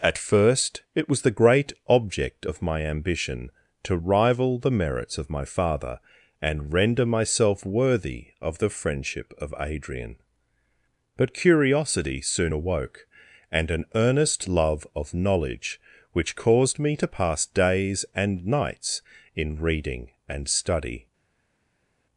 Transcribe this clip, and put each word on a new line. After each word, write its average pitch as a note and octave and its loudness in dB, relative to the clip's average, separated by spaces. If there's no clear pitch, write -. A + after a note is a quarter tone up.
At E2+ 0
first - 2
it D#3 -2
was C3+ 0
the A2+ 0
great B2 6
object G#2+ 0
of - -6
my D#2+ -2
ambition D#2 -4
to F#2 -2
rival A#2+ 2
the C3+ 0
merits C#2+ -2
of D#2 -8
my C#2+ -4
father, D2 -2
and D2+ -4
render A#2 2
myself A2 0
worthy G2 -2
of D#2+ -6
the G#2+ 0
friendship - -6
of C#2+ -10
Adrian. C2+ -8
But B2+ 0
curiosity C3+ 2
soon E2 0
awoke, D2+ -4
and E2 0
an D#2+ -2
earnest B2+ 2
love D#2 0
of D2 -6
knowledge, F2 -2
which - -2
caused A#2+ 2
me D3 -2
to F3 -2
pass E2 -2
days F#2+ 0
and F#2+ -2
nights A2 -4
in D#2 -4
reading D2 -2
and C#2+ -6
study. B1 -4